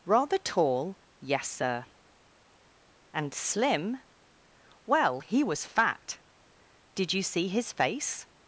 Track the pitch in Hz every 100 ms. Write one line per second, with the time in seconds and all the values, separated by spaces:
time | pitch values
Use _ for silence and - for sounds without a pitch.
0 | - 220 285 381 - - 151 127 170 190
1 | _ _ 135 135 - - 127 120 123 _
2 | _ _ _ _ _ _ _ _ _ _
3 | _ 151 147 - - 202 269 165 185 262
4 | - _ _ _ _ _ _ - - 294
5 | 175 127 - 240 262 147 - - 220 -
6 | - - _ _ _ _ _ _ _ -
7 | 180 185 185 175 185 202 233 - 135 247
8 | - - - _